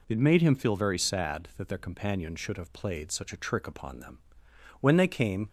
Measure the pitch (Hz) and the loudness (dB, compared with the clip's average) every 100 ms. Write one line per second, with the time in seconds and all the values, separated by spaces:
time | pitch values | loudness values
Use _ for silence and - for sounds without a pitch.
0 | - 113 143 175 165 131 123 98 101 90 | -4 2 6 6 6 4 2 2 0 0
1 | - 95 80 76 82 - 98 95 - 87 | -2 -2 -2 -6 -10 -14 -8 -8 -8 -6
2 | 101 98 80 82 - 90 87 - 104 82 | -4 -4 -6 -8 -8 -8 -10 -8 -6 -6
3 | 80 - - - - 226 - - 69 62 | -8 -10 -10 -12 -6 -6 -6 -12 -14 -14
4 | - - _ - - - - - 135 170 | -18 -20 _ -20 -20 -20 -20 2 4 6
5 | 185 - 110 95 104 | 4 2 0 0 -6